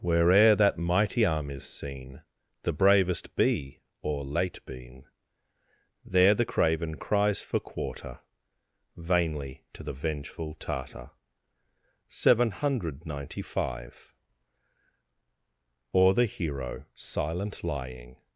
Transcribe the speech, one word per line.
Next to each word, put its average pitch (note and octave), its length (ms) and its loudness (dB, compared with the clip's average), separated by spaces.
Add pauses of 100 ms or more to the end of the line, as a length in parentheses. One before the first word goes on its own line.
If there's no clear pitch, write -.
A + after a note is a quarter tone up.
Where'er F2+ 540 6
that G2+ 240 2
mighty F#2 440 2
arm D#2 280 0
is C2+ 120 -8
seen, C2+ 580 -8 (420)
The E2+ 100 0
bravest F#2+ 640 2
be, G2 460 -2 (200)
or C#2+ 240 -2
late E2 400 -2
been; B1+ 400 -12 (1000)
There F#2 300 4
the G#2 120 2
craven D#2+ 520 0
cries G2+ 460 0
for - 180 -2
quarter C2+ 600 -6 (760)
Vainly D#2+ 800 -2
to D#2 100 -12
the D2 100 -4
vengeful D2+ 640 -4
Tartar; B1+ 560 -6 (960)
seven A#2 440 2
hundred F2 540 -2
ninety D2 680 -4
five A#1+ 440 -12 (1800)
Or F#2 220 6
the A#2+ 140 4
hero, C#2 680 -4
silent F2+ 680 -4
lying. B1+ 520 -6 (180)